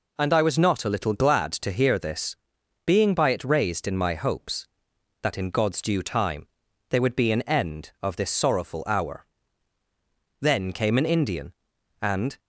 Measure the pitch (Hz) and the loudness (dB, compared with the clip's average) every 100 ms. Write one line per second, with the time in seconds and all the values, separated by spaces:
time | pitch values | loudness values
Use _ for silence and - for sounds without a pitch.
0 | _ - 147 160 160 139 180 156 110 101 | _ -4 2 4 4 4 4 4 0 0
1 | 110 104 135 139 80 - - 92 135 101 | 0 2 4 4 0 -4 -4 2 2 2
2 | 80 76 - - _ _ _ _ - 196 | -2 -6 -8 -12 _ _ _ _ 2 4
3 | 214 170 147 120 127 151 98 85 - 95 | 4 4 2 0 0 2 2 -2 -2 0
4 | 90 82 131 80 - - - _ _ _ | 0 0 -2 -4 -6 -12 -12 _ _ _
5 | _ _ 104 95 92 120 104 - - 98 | _ _ -6 -4 -4 0 -2 -2 -2 -2
6 | - 117 95 73 - _ _ _ _ 127 | -2 -2 -2 -6 -12 _ _ _ _ 0
7 | 127 123 117 110 - 151 87 78 - _ | 0 0 0 0 0 -2 -2 -8 -14 _
8 | 98 92 98 - 143 98 85 82 - 104 | -6 -4 -4 0 0 0 -4 -8 -2 -2
9 | 80 - _ _ _ _ _ _ _ _ | -2 -10 _ _ _ _ _ _ _ _
10 | _ _ _ _ 143 127 92 90 107 120 | _ _ _ _ 0 0 -2 -2 0 2
11 | 151 170 123 82 76 _ _ _ _ _ | 2 0 0 -4 -8 _ _ _ _ _
12 | 104 95 120 - | -4 -2 -2 -6